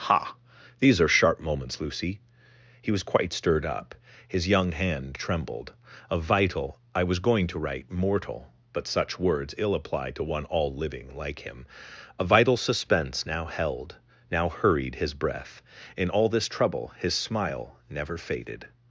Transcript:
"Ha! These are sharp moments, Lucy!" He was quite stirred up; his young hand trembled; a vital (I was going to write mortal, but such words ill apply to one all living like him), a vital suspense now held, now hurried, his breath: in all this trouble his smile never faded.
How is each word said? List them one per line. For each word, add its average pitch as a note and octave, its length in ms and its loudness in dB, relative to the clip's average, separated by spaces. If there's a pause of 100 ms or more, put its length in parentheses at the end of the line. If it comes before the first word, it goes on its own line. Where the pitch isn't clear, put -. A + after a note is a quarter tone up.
"Ha! - 300 2 (440)
These C3 200 6
are E2 80 6
sharp - 320 4
moments, C#2+ 400 -4
Lucy!" E2+ 420 -6 (600)
He - 80 -4
was G2+ 140 0
quite - 280 0
stirred D#2 360 0
up; A1+ 260 -8 (340)
his F2 200 -2
young F#2+ 240 4
hand D#2 420 -4
trembled; B1+ 600 -6 (360)
a F2+ 80 0
vital E2 640 2 (160)
(I F2+ 80 2
was F2+ 160 2
going G#2+ 260 4
to E2+ 140 -6
write C#2 320 -6
mortal, F2+ 600 -2 (220)
but - 140 -4
such - 320 -2
words D2+ 400 0
ill G2+ 160 2
apply C#2+ 380 -4
to D#2 100 -6
one D2+ 220 -2
all D2+ 280 0
living C#2 420 -8
like D2 300 -8
him), B1 220 -14 (500)
a F#2+ 60 -2
vital A#2 340 6
suspense E2 680 0
now D#2+ 180 -4
held, C#2+ 520 -4 (340)
now E2+ 180 2
hurried, C#2+ 460 2
his C#2 180 -2
breath: C#2 480 -6 (340)
in F2+ 140 0
all G#2+ 200 4
this G#2+ 180 2
trouble C#2 500 -2
his F2+ 160 -2
smile D#2 640 -4 (100)
never D2 300 -6
faded. A#1+ 520 -8 (200)